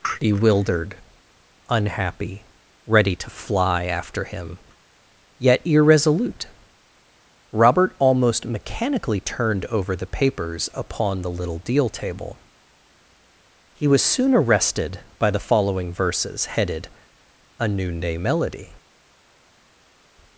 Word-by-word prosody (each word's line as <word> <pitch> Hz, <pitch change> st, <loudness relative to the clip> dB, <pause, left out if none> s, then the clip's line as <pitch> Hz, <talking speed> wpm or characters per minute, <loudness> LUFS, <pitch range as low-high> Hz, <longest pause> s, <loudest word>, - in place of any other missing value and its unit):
Bewildered, 100 Hz, -5 st, +1 dB, 0.7 s
unhappy, 105 Hz, -2 st, -3 dB, 0.4 s
ready 105 Hz, -4 st, +4 dB
to -, -, -10 dB
fly 90 Hz, -2 st, -1 dB
after 85 Hz, -1 st, -4 dB
him, 85 Hz, 0 st, -11 dB, 0.8 s
yet 125 Hz, 0 st, +4 dB
irresolute, 155 Hz, -, +4 dB, 1.0 s
Robert 185 Hz, 0 st, +5 dB
almost 130 Hz, -3 st, +3 dB
mechanically 120 Hz, -, -3 dB
turned 110 Hz, -1 st, -2 dB
over 100 Hz, -4 st, -2 dB
the 95 Hz, +1 st, -8 dB
papers 85 Hz, -, -2 dB
upon 100 Hz, -4 st, -4 dB
the 90 Hz, 0 st, -5 dB
little 85 Hz, -1 st, -6 dB
deal 125 Hz, -, 0 dB
table. -, -, -9 dB, 1.4 s
He 150 Hz, -, -2 dB
was 140 Hz, -1 st, +5 dB
soon 265 Hz, +1 st, +3 dB
arrested 115 Hz, -, +2 dB, 0.2 s
by -, -, +2 dB
the -, -, -1 dB
following 95 Hz, -4 st, 0 dB
verses, 90 Hz, -1 st, -1 dB
headed: -, -, -3 dB, 0.7 s
A 115 Hz, -, -1 dB
NOONDAY 85 Hz, -4 st, -3 dB
MELODY. -, -, -3 dB
105 Hz, 95 wpm, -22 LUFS, 90-130 Hz, 1.4 s, Robert